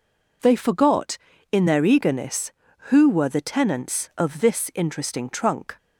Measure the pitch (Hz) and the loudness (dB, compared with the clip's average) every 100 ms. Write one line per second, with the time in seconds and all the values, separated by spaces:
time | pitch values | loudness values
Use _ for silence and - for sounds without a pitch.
0 | _ _ _ _ 247 240 - 185 285 240 | _ _ _ _ 2 2 0 2 2 2
1 | - - _ _ _ 202 175 151 151 285 | -4 -16 _ _ _ 0 2 2 2 2
2 | 175 131 127 - - _ _ _ - 277 | 0 -4 -6 -8 -10 _ _ _ 2 4
3 | 302 175 139 147 - 269 254 127 127 - | 6 4 0 -2 -4 -2 0 -2 -4 -8
4 | - - 165 151 226 - - - 170 151 | -8 -4 -4 2 0 0 -8 -4 -4 -4
5 | 139 131 123 - 226 127 - - _ | -8 -6 -8 -4 -2 -4 -10 -20 _